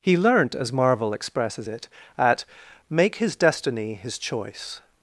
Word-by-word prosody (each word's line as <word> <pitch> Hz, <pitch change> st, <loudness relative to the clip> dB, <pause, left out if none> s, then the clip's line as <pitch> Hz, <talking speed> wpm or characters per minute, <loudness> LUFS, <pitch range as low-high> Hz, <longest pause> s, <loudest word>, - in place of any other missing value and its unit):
He 185 Hz, -3 st, +4 dB
learnt, 220 Hz, -, +4 dB
as 130 Hz, -2 st, -4 dB
Marvel 130 Hz, -5 st, +2 dB
expresses 110 Hz, +1 st, -5 dB
it, 110 Hz, +1 st, -10 dB, 0.3 s
at -, -, +3 dB, 0.4 s
"make 170 Hz, +6 st, +3 dB
his 225 Hz, -3 st, -1 dB
destiny 115 Hz, -9 st, +1 dB
his 100 Hz, -, -8 dB
choice." -, -, -7 dB
130 Hz, 145 wpm, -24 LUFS, 110-175 Hz, 0.4 s, He